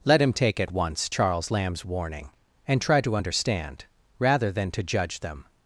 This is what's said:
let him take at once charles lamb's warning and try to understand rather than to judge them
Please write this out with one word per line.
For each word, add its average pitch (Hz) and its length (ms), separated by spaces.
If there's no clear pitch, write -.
let 147 180
him 135 120
take 113 260
at 95 120
once 85 380
charles 90 440
lamb's 95 320
warning 82 460
and 135 160
try 147 200
to 110 160
understand 90 720
rather 123 340
than 98 200
to 107 100
judge 90 380
them 76 260